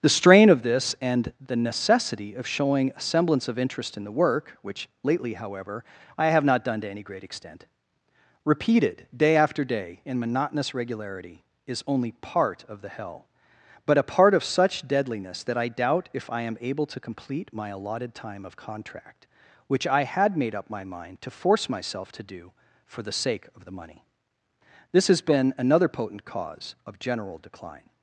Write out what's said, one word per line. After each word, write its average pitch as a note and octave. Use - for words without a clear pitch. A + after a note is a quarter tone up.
The D3+
strain G3
of C3
this B2
and B2
the B2+
necessity A#2
of B2
showing C#3
a -
semblance E3
of A#2+
interest -
in G#2
the G#2
work C#3
(which, -
lately, B2+
however, G2
I D#3+
have D#3+
not B2+
done A2
to G#2+
any G2+
great F#2+
extent), -
repeated D3+
day D3+
after D3+
day G2
in C3
monotonous C3
regularity G2+
is B2
only B2+
part -
of G#2
the G2
hell, F#2
but C#3+
a C3
part G3
of F3
such -
deadliness A#2
that A#2+
I A#2+
doubt B2+
if B2+
I A#2+
am A2+
able C#3
to -
complete -
my G#2
allotted G#2+
time G2+
of F#2
contract, -
which C3+
I C#3
had G3
made A#2+
up G2
my G2+
mind F2+
to B2
force -
myself F#2+
to -
do F2+
for -
the G2+
sake -
of -
the F#2
money. E2
This F#3
has F3
been C3+
another D3+
potent G#2
cause -
of G#2
general G#2+
decline. -